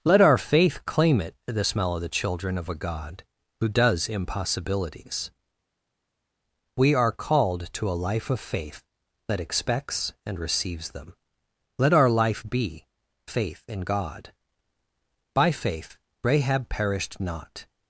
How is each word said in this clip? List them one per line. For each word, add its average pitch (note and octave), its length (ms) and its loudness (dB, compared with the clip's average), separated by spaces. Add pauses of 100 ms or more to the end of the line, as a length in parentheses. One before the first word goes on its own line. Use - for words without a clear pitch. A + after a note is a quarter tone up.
Let F#3 160 6
our D#3 200 8
faith - 460 2
claim D#3 360 4
it; E2 140 -6 (100)
the G#2+ 180 -2
smell F#2 340 0
of E2+ 60 -4
the E2+ 60 -4
children F#2 500 -2
of E2+ 120 -6
a F2 60 -4
God D#2+ 500 -8 (340)
who A2+ 80 2
does A2 400 2
impossibilities; F#2+ 1200 -6 (1400)
we C#3 200 4
are A#2+ 160 4
called F#2+ 640 0
to - 140 -4
a F#2 60 0
life F#2 380 -2
of B2+ 80 0
faith - 440 -8 (440)
that G2+ 120 -2
expects - 760 -4 (120)
and G2 140 -6
receives E2 500 -6
them. - 240 -14 (640)
Let C#3+ 160 4
our C#3 160 6
life A2+ 400 2
be, G2+ 380 -4 (400)
faith G2 400 -4
in G2+ 140 -6
God. F#2 520 -4 (1000)
By D#3 160 4
faith - 480 -6 (240)
Rahab C3 440 0
perished G2 520 -2
not. E2+ 480 -8 (220)